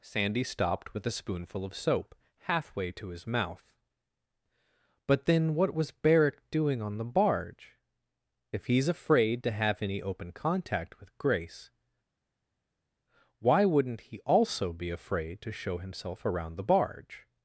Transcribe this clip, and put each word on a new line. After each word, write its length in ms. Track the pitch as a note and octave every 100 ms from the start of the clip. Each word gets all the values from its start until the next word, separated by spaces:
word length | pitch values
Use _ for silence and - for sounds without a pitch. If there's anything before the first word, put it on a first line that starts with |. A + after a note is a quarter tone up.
Sandy 420 | - A2 G2+ A2
stopped 500 | B2+ - F2+ F#2+ -
with 120 | G#2+
a 60 | -
spoonful 520 | - - F2+ F2 G2
of 120 | F#2+
soap 400 | - - C3+ A2+ - _ _
halfway 460 | - E3+ - - F#2
to 180 | - G2
his 180 | E2+ -
mouth. 480 | A#2 F#2 - _ _ _ _ _ _ _ _ _ _ _ _ _ _ -
"But 180 | C#3
then 300 | - E3 D#3+
what 180 | D3+ C#3+
was 180 | D#3 D#3
Barrack 500 | _ D#3 D#3+ D3 - _
doing 320 | D#3 D3+ B2+
on 160 | G#2+ G#2
the 80 |
barge? 720 | A#2 C#3+ G#3 F#2 F2 - - _ _ _ _ _ _ _ _
If 140 | - -
he's 220 | B2 C#3+
afraid 560 | E3+ - D3 A2 B2
to 80 | A#2+
have 300 | G#2 G#2+ G#2
any 200 | G2+ G2
open 300 | G2 F#2 E2+
contact 680 | - D#3 F#3 - F#2 E2 -
with 160 | G2+ _
Grace, 520 | C#3+ G2 E2+ - - _ _ _ _ _ _ _ _ _ _ _ _ _ _ _ _ _
why 260 | A2+ D#3+ G3+
wouldn't 360 | D3 B2+ A2+
he 180 | - G#2
also 540 | - F3+ A#3 - F#2
be 160 | E2+ F2
afraid 520 | E2+ - F#2 D#2+ F2
to 100 | A2+
show 260 | G#2+ - F2
himself 480 | F#2+ F#2 F#2 F#2 A2+
around 300 | F2 E2 E2
the 80 |
barge?" 640 | G2+ - F2 - - - _ _